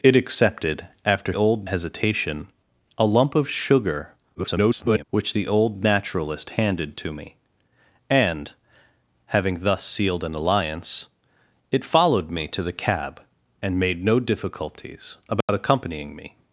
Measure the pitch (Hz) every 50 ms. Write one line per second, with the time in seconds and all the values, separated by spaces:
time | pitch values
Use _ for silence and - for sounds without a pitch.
0 | - 131 127 127 - - - - 120 101 - - - 80 78 - 90 - _ _
1 | _ 107 101 95 - - 87 101 107 110 117 110 101 95 95 87 85 82 - -
2 | - 107 107 - - - 76 76 82 - _ _ _ _ _ _ _ _ _ -
3 | 113 107 104 117 135 151 - 156 143 - - - - - 143 131 107 92 76 73
4 | 80 - _ _ _ _ _ - 90 - - 87 101 113 120 - - 117 110 107
5 | - _ - 107 - - - 107 98 - 104 107 110 117 104 98 98 107 104 101
6 | 101 - - 92 78 76 76 - - - - - 110 104 92 82 80 73 76 -
7 | - 82 78 73 76 - _ _ _ _ _ _ _ _ _ _ _ _ _ _
8 | _ _ 135 135 117 90 82 73 76 - - _ _ _ _ _ _ _ _ _
9 | _ _ _ _ _ _ - 104 92 98 92 85 90 101 95 - - - - -
10 | 101 95 90 85 85 80 78 78 78 87 98 104 87 78 78 78 - - - -
11 | - _ _ _ _ _ _ _ _ _ _ _ _ _ - 135 - - - 160
12 | 175 175 135 98 82 78 85 85 78 - - - 85 87 87 - - - 98 80
13 | 71 69 - - _ _ _ _ _ _ _ _ - 98 90 92 92 92 90 85
14 | 90 104 113 123 127 113 107 - - 90 - - - 73 _ - - - - -
15 | - - - _ _ - 110 101 - - 123 120 - - 139 127 - 87 82 76
16 | 73 73 73 76 82 - _ _ _ _